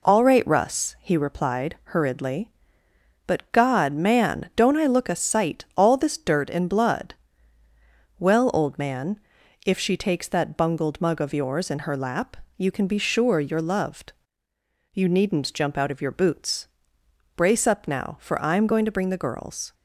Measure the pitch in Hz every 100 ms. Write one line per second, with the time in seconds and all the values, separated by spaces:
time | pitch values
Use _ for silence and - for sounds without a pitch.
0 | - 208 254 262 - 151 - - - -
1 | - 170 143 - 143 123 147 - - 180
2 | 143 127 131 139 226 _ _ _ _ _
3 | _ _ - 180 _ 233 254 226 143 147
4 | 190 240 196 - - - 240 302 302 247
5 | - 175 - 220 175 - - - 208 269
6 | 311 - - 147 143 175 180 196 233 -
7 | - - _ _ _ _ _ _ _ _
8 | _ _ 180 220 254 - 147 - 143 127
9 | 147 208 _ _ _ _ - 185 - 180
10 | - 175 - 175 160 156 165 165 156 147
11 | 170 160 143 147 131 143 185 151 151 139
12 | 131 135 262 - - - 190 - 190 208
13 | - - 240 170 143 160 160 202 156 -
14 | - _ _ _ _ _ _ _ _ -
15 | 185 180 202 160 135 - 143 143 143 135
16 | 139 - 185 - - - - _ _ _
17 | _ _ _ - 175 226 247 202 - 139
18 | - - - - 151 180 214 220 220 196
19 | 185 185 131 - - - - _